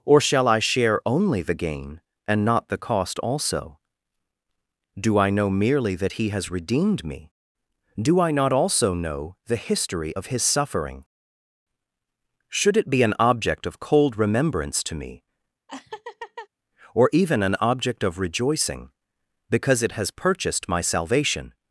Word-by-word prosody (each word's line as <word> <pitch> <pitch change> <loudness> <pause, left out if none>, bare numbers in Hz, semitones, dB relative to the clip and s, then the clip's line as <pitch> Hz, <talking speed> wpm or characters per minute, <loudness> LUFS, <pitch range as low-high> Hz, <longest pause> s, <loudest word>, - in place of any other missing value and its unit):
Or 145 - +8
shall 130 -1 +3
I 110 0 +5
share 115 0 +2
only 175 - +1
the - - -3
gain, 75 -2 -8 0.3
and 105 0 +1
not 115 +2 +1
the - - -3
cost - - -3
also? - - -3 1.2
Do 105 0 +1
I 100 -1 +4
know 100 0 +1
merely 105 +2 +1
that 95 +1 -4
he 110 -2 -3
has 95 -4 -5
redeemed 135 - -1
me? 75 +1 -12 0.7
Do 165 - +3
I 170 -3 +2
not 135 -2 +1
also 130 - +3
know 80 0 -7
the 120 0 -2
history 85 - -3
of 95 -1 -9
his 125 -4 -3
suffering? 70 - 0 1.4
Should 205 +2 +2
it 215 - +1
be 130 -2 +4
an 105 -3 +2
object 115 -1 +1
of - - -9
cold 145 -6 +3
remembrance 110 +9 0
to - - -6
me, - - -12 1.7
or - - +6
even 155 - +3
an 95 0 +1
object 125 0 -1
of 95 -2 -2
rejoicing, 90 - -2 0.6
because 120 +1 +2
it - - -1
has 105 -5 -3
purchased 185 +1 -1
my 85 -3 -1
salvation 80 - 0
110 Hz, 145 wpm, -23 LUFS, 90-135 Hz, 1.7 s, Or